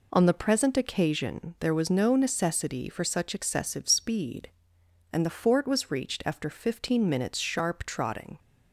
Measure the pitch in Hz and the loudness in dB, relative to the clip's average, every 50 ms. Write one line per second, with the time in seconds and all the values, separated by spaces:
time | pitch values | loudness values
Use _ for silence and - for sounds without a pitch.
0 | _ _ - 185 180 175 175 - - 214 214 214 277 269 262 262 254 - - - | _ _ 4 6 6 6 4 2 2 2 2 4 4 2 2 0 -2 0 0 2
1 | 175 156 151 - 139 113 - - - 170 170 _ - 160 160 160 160 165 185 190 | 2 2 2 -2 -4 -6 -6 -8 -10 -12 -10 _ -2 0 0 0 2 2 2 4
2 | 208 233 262 269 269 254 - - 196 165 160 - - 147 135 127 123 - - - | 4 4 4 4 2 0 0 0 0 0 0 -2 -4 -4 -6 -6 -8 -8 -6 -4
3 | 170 - - 180 175 - - 196 - - - 143 147 - - 139 - - - - | -4 -2 -2 -4 -4 -4 -8 -6 -6 -4 -4 -2 -4 -4 -8 -6 0 0 0 0
4 | - - 226 220 160 117 - - - - _ _ _ _ _ _ _ _ _ _ | 2 -2 -2 -2 -4 -4 -8 -10 -12 -14 _ _ _ _ _ _ _ _ _ _
5 | _ _ - 170 165 165 - - - 233 240 277 285 262 277 254 - - 156 131 | _ _ 0 0 0 0 -2 0 2 4 4 4 2 0 -2 -2 -2 -2 -4 -4
6 | 135 - - - - - 156 - - 151 - - - 233 226 - - - 247 240 | -4 -6 -8 -4 -4 -6 -4 -4 -8 -8 -8 -4 -4 -4 -4 -4 -2 0 2 2
7 | 220 180 143 127 123 - - - - - - - 165 170 170 - - - - - | 4 4 2 2 0 -2 -4 -4 -4 -4 -2 -2 -2 -2 -4 -6 -8 -8 -4 -2
8 | 135 113 107 - - - 156 - _ _ _ _ _ _ | -2 -2 -4 -6 -10 -14 -18 -18 _ _ _ _ _ _